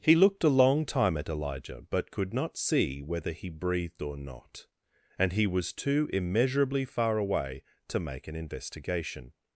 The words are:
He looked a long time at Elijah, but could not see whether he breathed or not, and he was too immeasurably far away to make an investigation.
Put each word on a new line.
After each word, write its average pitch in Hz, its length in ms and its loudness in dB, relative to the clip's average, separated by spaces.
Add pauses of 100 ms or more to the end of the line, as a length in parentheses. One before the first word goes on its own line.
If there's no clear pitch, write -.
He 160 140 6
looked 190 280 4
a 160 60 6
long 135 380 4
time 104 280 2
at 73 140 -4
Elijah, 69 580 -6
but 92 240 -2
could 98 220 -4
not 139 240 -4
see 71 460 0
whether 85 280 -2
he 87 180 -8
breathed 87 520 -2
or 73 160 -4
not, 67 480 -12 (540)
and 92 140 2
he 107 120 2
was 90 280 0
too 143 380 0
immeasurably 131 720 0
far 113 340 0
away 76 440 -2 (260)
to 107 100 -2
make 69 280 -6
an 78 80 -8
investigation. 80 1000 -6 (220)